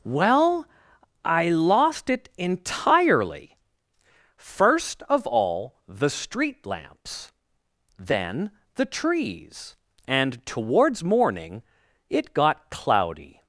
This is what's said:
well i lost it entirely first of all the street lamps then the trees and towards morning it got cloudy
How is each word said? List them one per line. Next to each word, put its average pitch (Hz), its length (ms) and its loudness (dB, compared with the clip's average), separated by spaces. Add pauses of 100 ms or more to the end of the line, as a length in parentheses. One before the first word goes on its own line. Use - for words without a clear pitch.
well 269 640 2 (560)
i 170 260 2
lost 196 600 2
it 254 280 -4
entirely 180 1200 0 (760)
first - 680 0
of 277 240 0
all 101 480 0 (120)
the 101 220 0
street - 560 -6
lamps - 680 -12 (680)
then 98 540 -4 (240)
the 254 100 0
trees 254 920 -6 (320)
and 131 380 -2
towards 170 580 0
morning 165 580 -2 (460)
it - 260 -4
got - 360 0
cloudy 85 680 -2 (120)